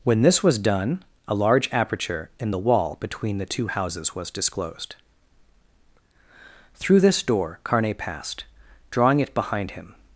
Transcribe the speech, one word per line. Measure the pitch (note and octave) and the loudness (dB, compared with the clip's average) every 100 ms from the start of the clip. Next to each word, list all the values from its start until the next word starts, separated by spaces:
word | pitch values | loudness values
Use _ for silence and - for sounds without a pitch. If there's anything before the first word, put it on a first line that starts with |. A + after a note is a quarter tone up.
When | B2+ A2+ | 2 4
this | C#3 F#3 | 4 6
was | F#3+ A2+ | 2 2
done | G#2 F#2+ G2+ F#3 - _ - | 0 0 -2 -4 -8 _ -4
a | |
large | G#2 G#2 C3 - | 0 4 4 2
aperture | B2 A2+ G#2 - E2+ D#2+ - | -2 -2 -4 -4 -6 -8 -8
in | A2 | -4
the | F#2 | -2
wall | A2 A2+ D#2+ D2 | 2 2 0 -6
between | - - A2 G2+ | -10 -6 -6 -6
the | F#2+ | -6
two | - A2 | -4 -4
houses | - F#2 F2 D#2+ | -4 -4 -6 -8
was | F#2+ F2 | -8 -10
disclosed. | - - - E2 E2 - - _ _ _ _ _ _ _ _ _ _ _ _ _ - - - _ | -6 -6 -4 -8 -10 -16 -16 _ _ _ _ _ _ _ _ _ _ _ _ _ -20 -20 -20 _
Through | _ - G3 | _ 4 6
this | G3 F#3 | 6 4
door | - G#2+ E2 E2+ | 0 0 -2 -8
Carne | - A#2 A2 | 0 0 0
passed, | G2+ - D2+ - - - - - - - | -4 -8 -10 -12 -14 -16 -20 -20 -20 -6
drawing | B2 B2 C#3+ | 2 2 2
it | C3+ | 0
behind | - - G#2 F#2+ | -2 -4 -6 -6
him. | - F#2 - - | -10 -18 -20 -20